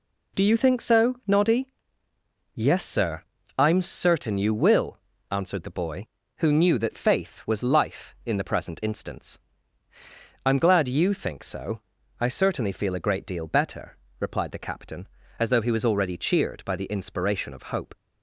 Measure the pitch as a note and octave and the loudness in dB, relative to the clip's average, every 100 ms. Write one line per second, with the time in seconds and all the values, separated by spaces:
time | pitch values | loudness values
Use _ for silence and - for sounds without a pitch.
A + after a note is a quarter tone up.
0 | _ _ _ - G3+ A3+ C4 B3 - A3+ | _ _ _ 0 2 4 4 2 4 4
1 | A#3 B3 - G3+ G#3 A#3+ C4+ _ _ _ | 4 0 0 2 4 0 -2 _ _ _
2 | _ _ _ _ _ - A#2 F3+ - - | _ _ _ _ _ -2 2 2 0 0
3 | F2 D#2+ _ _ _ - D3 F3+ F3+ - | -2 -4 _ _ _ 2 4 4 2 0
4 | F3+ E3+ A#2+ G2+ G#2 A2 E3 G3 D#2 - | 2 0 0 0 0 2 4 2 0 -10
5 | _ _ _ G2 G2 F#2+ E2 - E2 D#2 | _ _ _ -6 -4 -6 -6 -6 -4 -6
6 | G#2 _ _ _ D#3 D3 F3 B2+ G#2+ - | -12 _ _ _ 2 4 4 2 0 0
7 | A3 C#3 - - - A2 B2 D3+ F#2+ - | 0 0 -2 -12 -4 -2 2 2 0 -8
8 | - - - G2+ - G2 - D#2+ A2 G#2+ | -20 -12 -4 -4 0 -2 -4 -4 -4 -4
9 | - B1+ - - _ _ _ _ _ - | -8 -10 -10 -12 _ _ _ _ _ -20
10 | - - - _ C3 C3+ E3 F3+ C3 C3+ | -20 -20 -20 _ 0 4 4 4 2 2
11 | F3+ G3+ F#2 C#2 - - D2 A2 _ _ | 0 0 -6 -6 -6 -6 -6 -8 _ _
12 | _ _ B2 - G3 F#3 G#2+ - G2+ F2+ | _ _ -2 0 0 0 -4 -2 -2 -2
13 | G#2 G2 - F2+ E2 C3+ D#3 - - - | -2 -2 -4 -6 -2 -2 -2 -8 -14 -20
14 | _ _ - A2 E2 - - - - D#2+ | _ _ -4 -2 -4 -6 -10 -10 -10 -12
15 | G2+ _ - - A2+ A#2+ A2+ A2+ A#2 G2+ | -12 _ -20 -4 0 2 2 2 2 2
16 | F#2+ F2 - F3 F2+ - - F#2 G2 G#2 | 0 -2 0 0 0 -4 -6 -6 -4 -6
17 | - F#2+ F#2+ G#2 - C2+ - G#2 - - | -4 -4 -2 -2 -6 -12 -8 -8 -8 -16
18 | _ _ | _ _